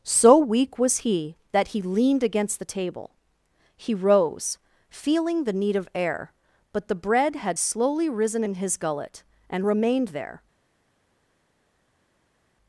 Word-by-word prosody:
So 235 +3 +9
weak 265 -3 +1
was 250 0 +3
he 165 -8 -3
that 200 -1 +2
he 220 - -4
leaned 240 +9 +1
against 215 -2 -1
the 190 - -10
table. 185 -3 -8 0.6
He 235 - -4
rose, 200 0 +2 0.3
feeling 330 +2 -1
the 210 - -3
need 200 +1 -1
of 195 -3 -3
air, 180 -3 -4 0.4
but 210 -2 -5
the 215 - -2
bread 240 - +1
had 180 - -4
slowly 280 - 0
risen 225 -2 -1
in 205 -3 -3
his 190 -1 -2
gullet 155 -3 -7 0.3
and 185 +2 -3
remained 230 +4 +1
there. - - -11
215 Hz, 135 wpm, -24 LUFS, 190-255 Hz, 0.6 s, So